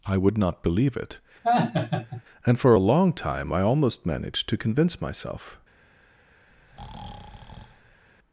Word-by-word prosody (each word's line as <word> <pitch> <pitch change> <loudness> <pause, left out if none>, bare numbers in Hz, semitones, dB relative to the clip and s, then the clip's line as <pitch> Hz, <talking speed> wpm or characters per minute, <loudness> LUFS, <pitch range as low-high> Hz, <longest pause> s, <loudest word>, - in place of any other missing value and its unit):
I 95 -1 -1
would 100 +2 +2
not 95 -6 -1
believe 120 +9 0
it, - - -10 1.3
and 120 0 +4
for 125 -3 +6
a 110 - +8
long 170 - +4
time 70 - -5
I 95 - 0
almost 125 +3 +1
managed - - -3
to - - -1
convince 155 +10 0
myself. - - -7
110 Hz, 115 wpm, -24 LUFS, 95-135 Hz, 1.3 s, a